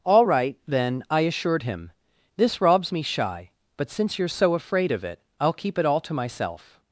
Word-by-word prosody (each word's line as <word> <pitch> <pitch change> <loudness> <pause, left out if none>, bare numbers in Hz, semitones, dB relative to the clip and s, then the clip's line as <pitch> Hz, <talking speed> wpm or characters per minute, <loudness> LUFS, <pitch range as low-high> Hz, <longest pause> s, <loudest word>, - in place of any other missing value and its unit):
"All 210 +6 +8
right, 130 - +1
then," 130 -2 -1
I 155 0 +3
assured 165 -1 0
him, 90 -8 -7 0.5
"this 230 -2 +2
robs 180 +1 +5
me 165 -3 -2
shy, 90 - -3 0.3
but 145 - -4
since 215 -2 -2
you're 180 - +1
so 175 0 +2
afraid 185 +2 0
of - - -3
it, 85 - -9 0.2
I'll 155 +3 +2
keep 200 -2 -7
it 170 - +2
all 145 +1 +3
to 160 - -8
myself." 125 -4 -6
160 Hz, 200 wpm, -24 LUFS, 125-185 Hz, 0.5 s, All